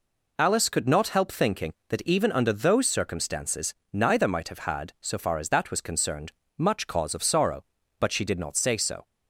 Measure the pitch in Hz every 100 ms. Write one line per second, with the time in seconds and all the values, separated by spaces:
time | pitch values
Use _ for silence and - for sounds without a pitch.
0 | _ _ _ - 165 220 - - 120 170
1 | 220 196 190 - 127 92 80 - _ 110
2 | - 185 220 160 117 104 151 226 254 -
3 | 87 82 - 76 71 73 78 - _ 101
4 | 120 226 147 87 82 85 - 73 78 _
5 | - 107 87 80 - 147 - 90 - 82
6 | - 73 78 _ _ - 90 110 - 85
7 | 78 90 - 160 113 69 _ _ _ _
8 | 110 - 101 90 78 - 131 110 - 50
9 | - _